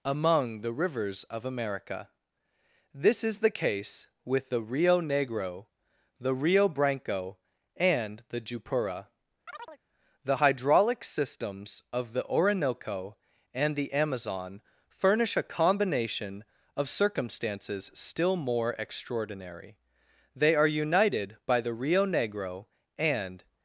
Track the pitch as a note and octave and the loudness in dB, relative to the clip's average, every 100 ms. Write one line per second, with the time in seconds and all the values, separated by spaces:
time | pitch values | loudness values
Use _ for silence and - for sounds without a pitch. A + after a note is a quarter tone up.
0 | C#3 D3 D#3+ D#3+ B2 A2 A#2 A#2 F3 C3 | -2 2 4 4 2 -4 -6 -2 -2 0
1 | G2+ F#2+ - A2+ B2+ B2+ A2 G2 - G2 | -2 -4 -8 -6 -6 -4 -4 -6 -6 -10
2 | G2+ _ _ _ _ _ _ _ _ C#3 | -10 _ _ _ _ _ _ _ _ 2
3 | E3 A#3+ A3 G#3 A3 - D3 G2+ G2+ - | 2 4 -2 0 0 0 -2 0 -4 -6
4 | - _ - C3 - A#2+ A2 C3+ F3 F3+ | -8 _ -2 -2 0 -4 -2 0 4 4
5 | D#3+ C#3+ C3+ A2 F#2 F2+ G#2 _ _ _ | 2 -2 -2 -4 -6 -8 -16 _ _ _
6 | _ _ B2+ C3 D#3 F#3+ G3+ C#3 C#3 C#3 | _ _ -2 0 4 4 4 4 2 2
7 | - G2 F#2 - _ _ _ - F3+ C#3 | -2 -4 -4 -12 _ _ _ -2 0 2
8 | G#2+ G#2 _ A#2+ A2+ A#2+ - C3 G#2 F2+ | -2 -8 _ -6 -6 -8 -2 0 0 -4
9 | G#2 _ _ _ - - A#4 D4 _ _ | -10 _ _ _ -18 -16 -16 -20 _ _
10 | _ _ C3 C3+ D3 C3+ C3 D#3+ G#3+ A#3+ | _ _ -4 4 4 4 4 6 4 0
11 | - - C3+ - A2+ G2 G2+ - _ B2 | -2 0 -2 -2 -6 -6 -8 -10 _ -6
12 | A#2 A#2+ - C3 F#3+ G3 C#3+ A#2+ - G2 | -4 -4 0 2 2 2 0 -2 -6 -6
13 | F#2+ G#2 _ _ _ B2+ D3 C#3+ C#3 C#3 | -8 -14 _ _ _ -2 -2 0 -2 0
14 | D3+ B2+ A2 F#2+ F#2 G2 _ _ _ _ | 0 -2 -4 -6 -8 -12 _ _ _ _
15 | F#3+ A3 A3+ F3+ - - E3 G3 G3 C3+ | 2 4 2 0 -2 2 2 4 0 0
16 | A2+ - G2+ G2+ - _ _ - C#3+ - | -2 -4 -6 -10 -16 _ _ -4 0 2
17 | G#3 G3+ A#2+ - A2 G2+ - G2+ - - | 2 0 -4 -2 -4 -4 -4 -4 -4 -2
18 | - - F3 F#3 C3 A#2+ A#2 - A2 - | -2 2 0 0 0 0 0 -2 -4 -4
19 | - A#2 G#2 G2 F#2 F2 F#2+ G#2 _ _ | -2 -2 -2 -6 -10 -12 -16 -20 _ _
20 | _ _ _ B2+ D3+ D3+ D#3 D3+ D3+ F3 | _ _ _ 2 4 6 4 2 2 4
21 | G#3+ A#2+ G2+ - - B2 A#2 A2+ C3+ F3+ | 4 2 -4 -8 0 2 2 -2 2 2
22 | G3 E3 A2+ G#2 F#2+ F#2 G#2+ _ _ - | 2 2 0 -2 -6 -8 -12 _ _ -4
23 | D#3 B2 F#2+ F#2 _ _ | 0 0 -4 -10 _ _